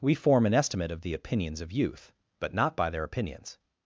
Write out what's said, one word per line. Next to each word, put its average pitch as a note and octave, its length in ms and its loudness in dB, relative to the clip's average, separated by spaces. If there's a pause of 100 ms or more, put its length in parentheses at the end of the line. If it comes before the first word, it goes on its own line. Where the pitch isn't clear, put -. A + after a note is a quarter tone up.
We C#3 140 4
form B2+ 320 6
an G2+ 60 4
estimate F#2+ 380 0
of E2 100 -6
the E2+ 120 -4
opinions D#2+ 480 -4
of E2 100 -10
youth, A2 400 -6 (280)
but D#2 160 -6
not C3 200 -2
by E2+ 140 0
their D#2+ 140 -4
opinions. D#2 560 -8 (260)